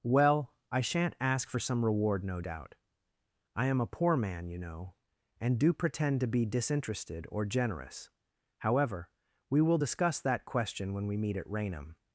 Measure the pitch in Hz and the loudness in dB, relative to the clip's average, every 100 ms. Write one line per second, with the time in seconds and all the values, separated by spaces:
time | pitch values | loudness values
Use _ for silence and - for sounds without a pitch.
0 | 120 131 147 151 135 _ _ 127 123 170 | 4 4 6 4 0 _ _ -2 0 0
1 | 175 - 131 131 - 120 - 120 117 107 | -2 0 -2 -2 -2 -4 0 0 2 2
2 | 107 98 98 90 85 80 65 - _ _ | 2 0 -2 -6 -6 -8 -12 -20 _ _
3 | _ _ _ _ _ - 131 131 117 - | _ _ _ _ _ -2 0 2 0 0
4 | 170 151 101 87 87 87 87 82 90 _ | 2 2 0 -2 -6 -6 -8 -8 -12 _
5 | _ _ _ _ 117 120 151 - 165 - | _ _ _ _ 0 4 2 2 -4 -2
6 | 151 135 120 120 110 120 - 147 - 104 | -2 0 0 0 2 -2 0 -2 -2 -8
7 | - 82 78 107 104 123 120 78 65 - | -6 -10 -6 -4 0 0 0 -2 -10 -16
8 | - _ _ _ _ _ 113 127 139 92 | -18 _ _ _ _ _ 0 2 2 -4
9 | 85 _ _ _ _ 143 160 165 139 - | -10 _ _ _ _ 4 4 4 2 0
10 | 175 - 135 123 - 123 110 - 98 98 | 0 0 0 -2 0 -2 -2 -4 -4 -2
11 | 101 104 107 95 - 107 104 80 73 80 | 0 0 0 -2 -2 -2 -2 -4 -10 -16
12 | _ | _